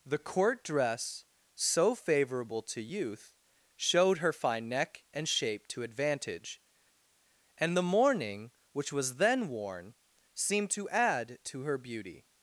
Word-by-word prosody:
The 145 +2 -2
court 200 - +1
dress, 125 - -1 0.3
so 190 +8 +4
favorable 125 - 0
to 120 - -6
youth, 110 - -7 0.4
showed 185 +2 +5
her 165 -1 +2
fine 115 -6 -1
neck 135 +6 -3
and 150 +3 -5
shape 105 -7 +1
to 120 - -6
advantage, 140 +4 -4 1.0
and 170 +3 +1
the 180 - +4
mourning, 175 - +2 0.2
which 145 +1 -4
was 130 -3 -1
then 250 -5 +4
worn, 100 - -8 0.4
seemed 205 -1 +1
to 205 -1 -1
add 125 - +2
to 135 - -8
her 145 -1 -2
beauty. 115 -6 -11
140 Hz, 135 wpm, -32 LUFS, 115-180 Hz, 1.0 s, showed